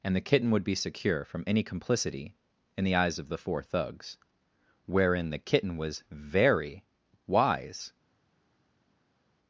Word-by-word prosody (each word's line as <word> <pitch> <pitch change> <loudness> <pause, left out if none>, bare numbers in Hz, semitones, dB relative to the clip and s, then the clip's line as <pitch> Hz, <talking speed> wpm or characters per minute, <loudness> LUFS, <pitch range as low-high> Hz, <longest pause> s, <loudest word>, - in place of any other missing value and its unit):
And 95 -1 0
the 95 - +1
Kitten 120 -3 +3
would 105 -3 +3
be 95 +1 -1
secure 95 - -2
from 85 -1 -8
any 110 +1 +2
complicity 75 -6 -3 0.4
in 95 - 0
the 95 -1 +2
eyes 90 -3 +2
of - - -11
the - - -4
four - - -4
thugs - - -6 0.7
wherein 90 -2 +2
the 75 -2 -6
Kitten 90 +3 0
was 80 -1 -6
very 75 -1 +2 0.4
wise! - - +1
90 Hz, 140 wpm, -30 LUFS, 80-95 Hz, 0.7 s, Kitten